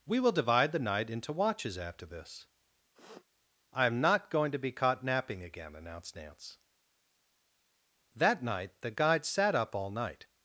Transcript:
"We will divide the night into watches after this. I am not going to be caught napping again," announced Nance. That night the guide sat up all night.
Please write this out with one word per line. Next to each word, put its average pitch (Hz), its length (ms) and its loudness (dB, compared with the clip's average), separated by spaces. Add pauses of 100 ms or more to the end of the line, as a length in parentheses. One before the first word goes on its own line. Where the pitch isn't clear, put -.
"We 220 140 2
will 247 120 6
divide 131 400 4
the 156 140 0
night 104 240 0
into 113 220 -6
watches 165 460 -2
after 87 280 -8
this. 80 420 -14 (1300)
I 127 140 4
am 117 140 2
not 180 300 2
going 151 220 2
to 143 60 -4
be 127 120 -2
caught 127 320 2
napping 127 400 -2
again," 82 320 -12
announced 85 400 -12
Nance. - 460 -16 (1500)
That 156 300 2
night 98 380 -4
the 117 100 -6
guide 156 340 2
sat 196 300 0
up 113 180 0
all 98 160 -4
night. 101 380 -6 (160)